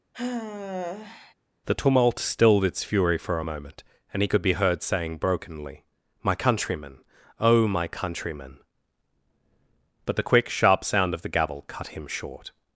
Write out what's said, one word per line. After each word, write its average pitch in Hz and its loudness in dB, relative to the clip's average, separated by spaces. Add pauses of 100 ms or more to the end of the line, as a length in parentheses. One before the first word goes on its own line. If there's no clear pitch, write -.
(1600)
The - 0
tumult 127 4
stilled 107 4
its 92 0
fury 87 2
for 85 -4
a 78 -6
moment, 76 -10 (300)
and 98 -2
he 104 2
could 104 2
be 92 2
heard 90 2
saying 82 -2
brokenly: 80 -4 (400)
''My 95 2
countrymen, 78 -2 (400)
oh, 113 4
my 87 0
countrymen" 76 -8 (1500)
But 104 -2
the 104 -4
quick - 4
sharp 95 4
sound 92 0
of 85 -8
the 87 -10
gavel 78 -2
cut - -10
him 76 -12
short. - -10 (240)